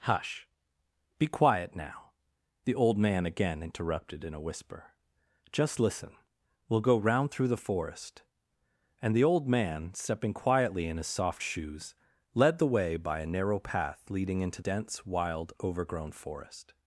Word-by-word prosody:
'Hush... -, -, -1 dB, 0.7 s
be 155 Hz, -, +4 dB
quiet 140 Hz, -12 st, +4 dB
now!' -, -, -12 dB, 0.5 s
the 125 Hz, -, +2 dB
old 115 Hz, -4 st, +4 dB
man 100 Hz, -4 st, +3 dB
again 85 Hz, -2 st, -1 dB
interrupted 80 Hz, 0 st, -6 dB
in 80 Hz, -, -8 dB
a 75 Hz, -, -10 dB
whisper: 80 Hz, 0 st, -10 dB, 0.6 s
'just -, -, +1 dB
listen, -, -, 0 dB, 0.5 s
we'll 110 Hz, -1 st, +2 dB
go 125 Hz, +1 st, +6 dB
round 120 Hz, +6 st, +3 dB
through 130 Hz, -2 st, 0 dB
the 120 Hz, -3 st, -1 dB
forest.' -, -, -5 dB, 0.8 s
And 110 Hz, 0 st, +1 dB
the 120 Hz, -, +6 dB
old 165 Hz, -2 st, +5 dB
man, 90 Hz, -9 st, 0 dB
stepping 110 Hz, +1 st, -2 dB
quietly 120 Hz, -11 st, +2 dB
in 80 Hz, 0 st, -5 dB
his 80 Hz, -, -6 dB
soft -, -, -2 dB
shoes, 75 Hz, 0 st, -6 dB, 0.4 s
led 160 Hz, +2 st, +6 dB
the 165 Hz, -, +4 dB
way 95 Hz, -, +2 dB
by 80 Hz, -1 st, -3 dB
a 80 Hz, +3 st, -5 dB
narrow 100 Hz, +2 st, +1 dB
path -, -, -4 dB
leading 95 Hz, -1 st, -2 dB
into 90 Hz, -1 st, -5 dB
dense, 100 Hz, +2 st, -4 dB
wild, 85 Hz, -3 st, -3 dB
overgrown 85 Hz, -4 st, -4 dB
forest. -, -, -13 dB
95 Hz, 155 wpm, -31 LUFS, 80-120 Hz, 0.8 s, go